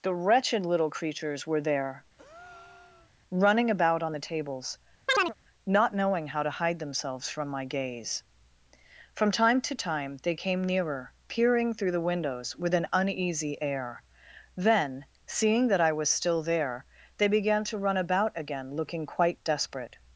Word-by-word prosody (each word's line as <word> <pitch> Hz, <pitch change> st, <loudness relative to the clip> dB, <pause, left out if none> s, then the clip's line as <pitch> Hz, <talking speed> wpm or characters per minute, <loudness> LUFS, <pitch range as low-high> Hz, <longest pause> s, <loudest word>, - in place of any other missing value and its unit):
The 185 Hz, -1 st, 0 dB
wretched 210 Hz, +3 st, +3 dB
little 170 Hz, -2 st, +2 dB
creatures 150 Hz, -2 st, -5 dB
were 155 Hz, -1 st, 0 dB
there, 140 Hz, -2 st, -2 dB, 1.3 s
running 205 Hz, +5 st, +5 dB
about 165 Hz, -5 st, +3 dB
on 160 Hz, -1 st, -3 dB
the 150 Hz, -1 st, -6 dB
tables, 140 Hz, -6 st, -6 dB, 0.9 s
not 205 Hz, +4 st, +4 dB
knowing 195 Hz, -5 st, 0 dB
how 150 Hz, +1 st, -2 dB
to 150 Hz, 0 st, -3 dB
hide 170 Hz, 0 st, 0 dB
themselves 135 Hz, -3 st, -4 dB
from 150 Hz, -1 st, -5 dB
my 135 Hz, -1 st, -5 dB
gaze. 130 Hz, -4 st, -4 dB, 0.9 s
From 215 Hz, -1 st, +2 dB
time 230 Hz, +5 st, +5 dB
to 280 Hz, +2 st, -4 dB
time 150 Hz, -, -3 dB
they 175 Hz, -1 st, +1 dB
came 185 Hz, +2 st, -2 dB
nearer, 160 Hz, -9 st, -2 dB, 0.2 s
peering 235 Hz, 0 st, +3 dB
through 200 Hz, -5 st, -2 dB
the 175 Hz, 0 st, -1 dB
windows 145 Hz, -9 st, -3 dB
with 175 Hz, +1 st, -1 dB
an 175 Hz, -, +2 dB
uneasy 180 Hz, -6 st, 0 dB
air, 135 Hz, -5 st, -4 dB, 0.5 s
then, 180 Hz, -10 st, +2 dB, 0.2 s
seeing 225 Hz, +3 st, +3 dB
that 195 Hz, -5 st, +3 dB
I 160 Hz, -1 st, +5 dB
was 155 Hz, -1 st, +1 dB
still 170 Hz, -2 st, +2 dB
there, 150 Hz, -6 st, -1 dB, 0.3 s
they 205 Hz, -, +5 dB
began 210 Hz, 0 st, +3 dB
to 215 Hz, 0 st, -4 dB
run 195 Hz, -1 st, 0 dB
about 185 Hz, +4 st, +1 dB
again 145 Hz, -4 st, -7 dB
looking 160 Hz, 0 st, -4 dB
quite 170 Hz, +3 st, 0 dB
desperate. 140 Hz, -5 st, -3 dB
165 Hz, 150 wpm, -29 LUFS, 145-195 Hz, 1.3 s, running